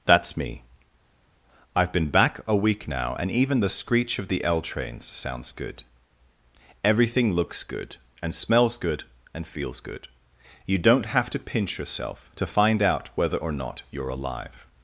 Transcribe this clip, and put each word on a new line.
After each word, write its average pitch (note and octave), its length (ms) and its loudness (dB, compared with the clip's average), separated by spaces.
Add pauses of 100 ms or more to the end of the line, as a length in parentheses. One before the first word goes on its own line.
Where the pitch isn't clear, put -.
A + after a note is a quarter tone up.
That's - 300 4
me. A#1 280 -6 (1120)
I've F#2 160 2
been D#2+ 180 2
back G2 380 2
a G#2+ 80 2
week G#2 320 0
now, B1 320 0
and F#2 100 -2
even C3 300 2
the G2 100 2
screech - 500 0
of F#2+ 80 -8
the F#2 160 -2
L E2 180 2
trains A#1 520 -8
sounds B1+ 380 -6
good. - 320 -10 (1000)
Everything A2+ 500 4
looks E2+ 300 0
good, - 340 -8 (240)
and E2 120 -2
smells A#2 440 2
good, D#2+ 260 -2 (300)
and E2+ 140 -8
feels C#2 320 -6
good. - 280 -12 (580)
You F#2+ 120 0
don't A2+ 300 6
have A#2+ 240 0
to - 80 -4
pinch - 380 -4
yourself - 580 -6
to F#2 120 -2
find G#2+ 340 2
out F2 340 0
whether E2+ 220 0
or D#2+ 140 -4
not C2+ 400 -6
you're C2 180 -6
alive. C2 580 -8 (160)